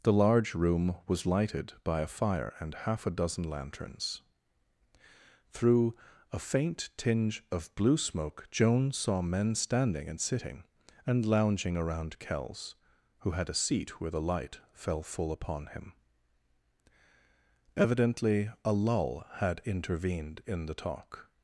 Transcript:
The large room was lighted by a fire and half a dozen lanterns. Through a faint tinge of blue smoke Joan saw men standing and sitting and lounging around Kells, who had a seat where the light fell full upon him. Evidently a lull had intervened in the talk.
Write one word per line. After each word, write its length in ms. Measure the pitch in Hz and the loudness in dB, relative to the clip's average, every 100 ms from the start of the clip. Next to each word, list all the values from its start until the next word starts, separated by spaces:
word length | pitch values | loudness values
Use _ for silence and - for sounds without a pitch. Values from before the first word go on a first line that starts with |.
The 100 | - | 6
large 420 | 104 104 117 107 | 6 8 6 2
room 420 | 82 85 85 90 87 - | 2 4 4 2 -2 -2
was 200 | 90 90 | 0 2
lighted 460 | 92 104 71 69 - | 2 2 -2 -8 -6
by 180 | 85 80 | -2 0
a 60 | 78 | -2
fire 460 | - 107 90 53 - | 0 0 0 -2 -6
and 140 | 78 | -10
half 320 | - - 110 | -6 -4 -2
a 60 | - | -2
dozen 320 | 85 85 - | -2 -2 -2
lanterns. 760 | 82 76 69 - - - - - _ _ _ _ _ _ _ _ - - - _ _ | -4 -4 -6 -10 -12 -8 -8 -8 _ _ _ _ _ _ _ _ -20 -20 -20 _ _
Through 440 | - 120 120 117 - - - _ | 2 6 6 4 -2 -20 -20 _
a 80 | 92 | -8
faint 500 | - 135 160 165 - - | 0 0 0 -4 -10 -4
tinge 480 | 120 113 110 107 _ | 0 2 2 -2 _
of 220 | 90 - | -6 -6
blue 220 | - 107 156 | 2 4 4
smoke 500 | - 85 76 - - | 0 -4 -6 -8 -10
Joan 420 | - 113 120 135 | 2 4 4 2
saw 280 | - - 92 | -2 0 0
men 320 | 87 90 107 | 0 0 0
standing 540 | 110 - 123 131 78 80 | -2 0 0 0 -2 -6
and 120 | 80 | -6
sitting 440 | - - - 65 - _ - - | -4 -4 -4 -12 -18 _ -20 -8
and 200 | - 123 | 0 2
lounging 520 | 107 107 107 101 92 85 | 4 4 4 2 0 0
around 420 | 82 80 80 - | 0 -2 -6 -10
Kells, 560 | - 73 62 - - - _ _ _ _ | -6 -6 -6 -12 -16 -18 _ _ _ _
who 120 | 101 | -4
had 180 | 85 85 | -2 -2
a 100 | - | -2
seat 420 | - 117 - - | 0 -2 -2 -8
where 100 | 82 | -4
the 100 | 78 | -2
light 400 | 80 87 - - _ | 0 -2 -4 -14 _
fell 300 | - - 78 | -10 -4 -4
full 280 | - - 80 | -6 -6 -4
upon 380 | 78 - 76 73 | -4 -6 -8 -8
him. 240 | - - _ _ _ _ _ _ _ _ _ _ _ _ _ _ _ _ _ _ - | -14 -14 _ _ _ _ _ _ _ _ _ _ _ _ _ _ _ _ _ _ 2
Evidently 760 | 110 123 120 117 113 104 104 - | 2 4 4 4 2 2 0 -4
a 80 | 110 | 0
lull 540 | 104 107 117 69 69 - | 2 2 2 0 -4 -12
had 260 | - 95 87 - | -4 -2 -2 -4
intervened 760 | 95 - 85 90 87 78 80 - | -4 -2 -2 -2 -4 -8 -12 -8
in 200 | 90 80 | -6 -6
the 80 | |
talk. 560 | 80 90 67 - - - _ | -6 -6 -8 -12 -20 -20 _